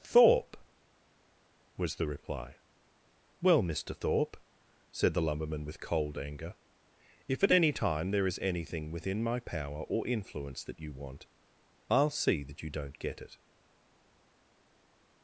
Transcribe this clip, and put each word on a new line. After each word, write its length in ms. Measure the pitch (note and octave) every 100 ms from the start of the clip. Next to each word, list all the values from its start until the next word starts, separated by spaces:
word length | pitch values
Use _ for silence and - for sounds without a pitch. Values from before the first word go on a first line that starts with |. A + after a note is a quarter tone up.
"Thorpe," 540 | - A#3+ A3 E2 - - - _ _ _ _ _ _ _ _ _ _ -
was 180 | E2+
the 120 | - D#2
reply. 480 | C#2+ - C#2 A#1+ - _ _ _ _ _ _ _ _
"Well, 220 | F3+ D#3
Mister 320 | F2+ D#2 -
Thorpe," 420 | - D#2+ F2+ D3+ - _ _ _ _ _
said 200 | - F#2+
the 80 | E2
lumberman 440 | D#2+ D2+ D#2 D#2
with 160 | D2 -
cold 360 | - E2 D2+ C#2+
anger, 380 | C#2+ D2 E2 - _ _ _ _ - _ -
"if 160 | C3
at 80 | -
any 220 | A3 D#3+
time 400 | - G2+ D#2 F2+
there 140 | G2+ F#2+
is 120 | F2+
anything 540 | F#2+ F2 E2 E2 D#2
within 320 | E2 F#2+ G2+
my 160 | A2+ B2
power 440 | - E2 C#2+ D2 -
or 200 | A2 G#2+
influence 580 | A#2 G2 D2+ C#2+ C2+ -
that 140 | -
you 140 | D#2
want 320 | C2+ C#2 C2+ - _ _ _ _ _ _
I'll 220 | A#2 D3
see 320 | - - E2+
that 180 | C#2 C#2+
you 80 | D#2
don't 300 | D#2 C#2+ -
get 220 | D2+ C#2
it." 160 | - - _ _ _ _ _ _ _ _ _ _ _ _ _ _ _ _ _ _